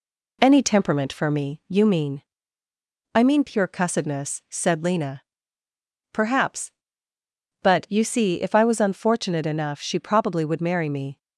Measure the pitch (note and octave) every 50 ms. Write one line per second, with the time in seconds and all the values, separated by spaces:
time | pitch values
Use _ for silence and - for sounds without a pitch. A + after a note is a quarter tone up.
0 | _ _ _ _ _ _ _ _ A#3+ C4+ C#4+ C#4 A#3 - - G3+ F#3+ - D#3 C#3+
1 | C#3 B2+ - - D#3+ D3+ D3 D3 C#3+ C#3 D3 - _ _ F#3 G3 G#3+ A3 F#3+ D#3+
2 | D3+ C#3+ C#3 C#3 _ _ _ _ _ _ _ _ _ _ _ _ _ _ _ _
3 | _ _ _ A3+ A#3+ C4 D4 D4 C4+ - - G#3+ F#3+ F3 - - F3+ E3+ - F3
4 | D3+ D#3 C#3+ C#3 C#3+ - - - _ _ - - - F#3 E3+ D#3+ D#3+ F3 F#3 E3+
5 | D3 C3+ C3+ C#3 _ _ _ _ _ _ _ _ _ _ _ _ _ _ _ _
6 | _ _ - - A3 A3 C4 C4 G3 - _ - - - _ _ _ _ _ _
7 | _ _ _ _ _ _ _ _ _ _ _ _ - G3 F#3 D#3+ - _ G3+ G#3+
8 | A3+ - - B3 A3 F#3+ F3 - - F3+ - G#3+ A3+ A#3 A3+ - G#3+ G3 F#3 -
9 | - A3 A3+ A3+ - G3 F3 D#3+ D3 D#3+ D3+ D#3 D3+ D3 D3 - - - - E3
10 | - - G#3+ G#3+ A3 G#3+ F3+ E3 D#3+ D3 D#3+ D#3+ E3+ E3+ F3+ F3+ D#3+ D3 C#3+ C#3
11 | C3+ C#3 C#3 _ _ _ _